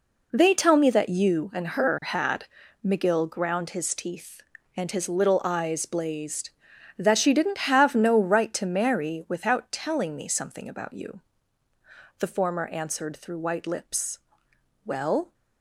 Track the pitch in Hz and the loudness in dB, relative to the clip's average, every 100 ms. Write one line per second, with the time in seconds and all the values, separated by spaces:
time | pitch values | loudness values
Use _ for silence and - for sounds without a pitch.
0 | _ _ _ 233 359 370 339 302 285 220 | _ _ _ 4 4 6 6 6 6 4
1 | - 180 202 165 190 180 170 - 208 151 | 2 2 4 2 -2 -6 -4 -2 0 0
2 | - 175 135 - - - - _ 190 196 | -4 -2 -2 -4 -8 -20 -20 _ -2 0
3 | 180 165 160 165 170 175 170 185 156 - | 2 2 -2 -2 -2 -2 -4 -6 -6 -6
4 | 175 175 - - _ _ _ - 180 185 | -8 -12 -16 -20 _ _ _ -8 -4 -4
5 | 175 180 196 190 180 175 165 160 - 170 | -4 2 4 4 2 -2 -2 -4 -4 -4
6 | 160 156 151 - - _ _ - - - | -4 -6 -8 -10 -12 _ _ -20 -20 0
7 | 196 214 285 269 359 392 - 269 277 233 | 2 4 4 4 2 -2 2 6 6 4
8 | 220 226 185 208 220 - 190 185 240 220 | 4 4 4 2 2 -4 -2 0 0 0
9 | 151 165 - 175 214 254 - - 302 311 | -2 -6 -6 -4 0 -2 -2 -10 -4 -2
10 | 170 147 - - 139 - - - - - | -4 -6 -6 -6 -6 -12 -14 -12 -12 -10
11 | - - _ _ _ _ _ _ _ - | -14 -14 _ _ _ _ _ _ _ -20
12 | - _ 175 - 180 175 165 165 156 - | -20 _ -6 0 -2 -2 -6 -6 -6 -6
13 | 156 151 - 170 165 170 165 170 _ - | -8 -10 -12 -6 -4 -4 -4 -8 _ -8
14 | - - _ _ _ _ _ _ 214 135 | -8 -12 _ _ _ _ _ _ -8 -4
15 | 147 240 359 _ _ _ | 0 -2 -2 _ _ _